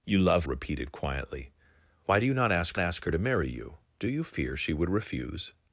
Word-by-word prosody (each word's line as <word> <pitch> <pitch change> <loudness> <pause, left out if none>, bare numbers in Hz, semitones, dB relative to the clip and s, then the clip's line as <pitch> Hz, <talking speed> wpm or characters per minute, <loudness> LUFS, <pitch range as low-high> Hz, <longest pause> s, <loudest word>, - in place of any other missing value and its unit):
"You 100 - +3
love 90 -3 +5
repeated - - -5
quietly. 70 -1 -6 0.5
"Why 100 +1 +5
do 115 - +2
you 135 - +3
not 125 -4 +3
ask 85 +2 +3
ask 85 -1 0
her - - 0
to 80 - +1
marry 115 - +1
you? - - -11 0.2
Do - - -2
you 145 +6 -1
fear 165 - -4
she 80 - 0
would 85 +3 0
refuse?" 65 - -3
90 Hz, 210 wpm, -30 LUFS, 80-110 Hz, 0.5 s, love